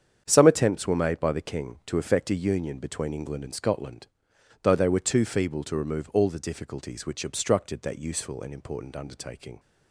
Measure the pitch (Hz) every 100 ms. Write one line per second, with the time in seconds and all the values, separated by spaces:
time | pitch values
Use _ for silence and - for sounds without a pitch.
0 | _ _ - - 151 156 113 90 - 87
1 | 82 85 80 76 - 82 65 60 - 85
2 | - 95 - 92 95 95 80 67 73 -
3 | 76 76 73 73 67 - 113 - 67 58
4 | - _ _ _ _ _ 98 92 92 92
5 | - 127 113 101 90 76 71 78 76 78
6 | 76 104 101 82 85 80 76 69 - 60
7 | - 73 73 - - 101 - - - 67
8 | 80 82 - 65 65 69 - 73 67 71
9 | 69 64 - 64 - 57 _ _ _